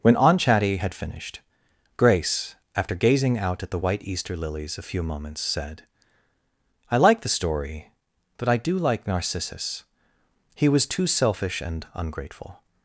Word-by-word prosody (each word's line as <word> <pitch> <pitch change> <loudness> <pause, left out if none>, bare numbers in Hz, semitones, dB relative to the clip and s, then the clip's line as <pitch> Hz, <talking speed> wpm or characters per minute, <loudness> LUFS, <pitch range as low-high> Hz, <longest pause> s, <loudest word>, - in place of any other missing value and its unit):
When 115 +1 +7
Aunt 175 +3 +6
Chatty 105 - +3
had 95 - -4
finished, - - -10 0.6
Grace, - - +3 0.2
after - - -2
gazing 125 +6 +3
out 90 -2 -3
at - - -9
the 90 - -3
white 95 +3 -2
Easter 90 -1 -5
lilies 75 -1 -7
a - - -10
few 90 - -5
moments, 75 -1 -7
said: 75 +2 -4 1.1
"I 120 - +3
like 225 - +7
the - - -5
story, 75 -2 -3 0.4
but 120 0 -2
I 120 - +5
do 170 +11 -2
like 120 - -1
Narcissus. 90 -3 -4 0.7
He 150 - +2
was 140 -1 +5
too 180 +5 -1
selfish 100 - +1
and 80 -2 -8
ungrateful. 80 -3 -10
95 Hz, 155 wpm, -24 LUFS, 80-125 Hz, 1.1 s, When